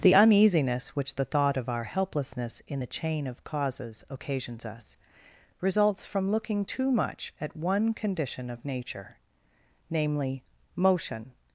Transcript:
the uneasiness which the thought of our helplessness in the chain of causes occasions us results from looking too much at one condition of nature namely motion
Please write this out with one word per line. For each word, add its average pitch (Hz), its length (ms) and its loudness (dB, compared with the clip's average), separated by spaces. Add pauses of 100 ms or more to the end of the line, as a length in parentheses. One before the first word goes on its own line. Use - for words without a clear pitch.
the 180 140 6
uneasiness 180 800 6
which 139 200 -2
the 135 100 0
thought 143 320 2
of 120 100 -4
our 117 160 -2
helplessness 135 840 -2
in 139 120 -4
the 131 80 -4
chain 156 400 -4
of 123 180 -8
causes 131 680 -4
occasions 131 520 -6
us 113 320 -10 (640)
results 202 460 2
from 190 240 -2
looking 202 360 -2
too 262 280 -2
much - 480 0
at - 160 -6
one 196 380 0
condition 160 560 -2
of 120 160 -10
nature 123 500 -6 (760)
namely 147 540 -2 (320)
motion 165 560 0 (220)